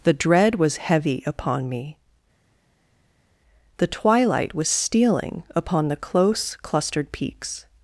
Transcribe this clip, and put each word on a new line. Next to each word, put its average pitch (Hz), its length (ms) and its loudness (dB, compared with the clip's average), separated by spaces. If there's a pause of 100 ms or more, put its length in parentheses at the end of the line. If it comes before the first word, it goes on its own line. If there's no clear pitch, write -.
The 170 100 4
dread 175 420 4
was 160 220 0
heavy 156 500 0
upon 135 420 -4
me. 127 280 -8 (1800)
The 175 100 2
twilight 214 640 2
was 160 160 -4
stealing - 760 0 (100)
upon 165 320 0
the 143 100 0
close - 600 0
clustered - 560 -4
peaks. - 540 -8 (160)